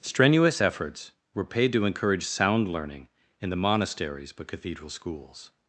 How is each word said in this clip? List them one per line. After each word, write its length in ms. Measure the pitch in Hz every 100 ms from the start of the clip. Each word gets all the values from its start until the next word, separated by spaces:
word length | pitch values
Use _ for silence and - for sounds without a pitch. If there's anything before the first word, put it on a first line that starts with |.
Strenuous 600 | - - 131 156 165 -
efforts 500 | 95 - 76 - - _ _
were 100 | 101
paid 300 | - 113 127
to 100 | 117
encourage 420 | 101 87 104 95 -
sound 440 | - 98 110 101
learning 400 | 82 76 71 67 _ _ _
in 80 | 95
the 80 | 90
monasteries 720 | 98 107 95 - 78 71 71
but 160 | - -
cathedral 420 | - 92 78 78
schools. 640 | - 90 78 67 - - _